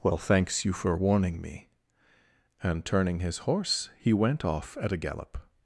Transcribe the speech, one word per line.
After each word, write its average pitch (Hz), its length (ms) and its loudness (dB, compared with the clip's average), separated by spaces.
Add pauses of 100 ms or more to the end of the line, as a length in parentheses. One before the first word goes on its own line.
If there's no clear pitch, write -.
"Well, 85 140 2
thanks - 480 2
you 95 80 0
for 87 240 0
warning 92 440 2
me," - 280 -14 (920)
and 82 220 0
turning 90 340 2
his 87 200 -4
horse, - 580 -2
he 117 160 2
went 110 300 2
off 78 340 -4
at 123 140 -2
a 95 60 0
gallop. 76 400 -8 (280)